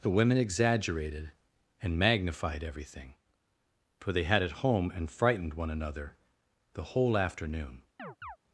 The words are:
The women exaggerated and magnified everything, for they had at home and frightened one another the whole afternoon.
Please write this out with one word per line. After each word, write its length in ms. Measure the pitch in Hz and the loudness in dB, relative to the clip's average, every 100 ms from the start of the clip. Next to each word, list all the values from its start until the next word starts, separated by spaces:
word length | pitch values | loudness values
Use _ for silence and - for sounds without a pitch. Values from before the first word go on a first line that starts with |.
The 80 | 110 | 2
women 300 | 92 117 127 | 4 4 4
exaggerated 920 | 113 90 117 117 95 82 78 76 78 _ _ _ _ _ | 0 2 4 4 0 -4 -4 -8 -10 _ _ _ _ _
and 200 | 90 82 | -2 2
magnified 640 | 101 113 90 - 87 76 | 4 2 0 -4 -6 -4
everything, 500 | 78 73 71 - 65 - _ _ _ _ _ _ _ _ | -8 -10 -14 -14 -18 -20 _ _ _ _ _ _ _ _
for 120 | - | 0
they 120 | 90 | 0
had 180 | 82 104 | 4 4
at 220 | 90 - | 2 0
home 260 | 135 107 90 | 2 2 0
and 200 | 90 82 | -2 -6
frightened 420 | - 120 110 82 | 2 2 2 -4
one 160 | 76 80 | -4 -4
another 460 | 78 78 73 71 - _ _ _ _ _ | -2 -4 -6 -12 -16 _ _ _ _ _
the 240 | - 87 127 | -12 -6 0
whole 180 | 127 | 2
afternoon. 680 | 104 90 - 80 80 69 62 _ - - - - - _ | 4 2 -2 -6 -6 -8 -12 _ -18 -16 -14 -18 -18 _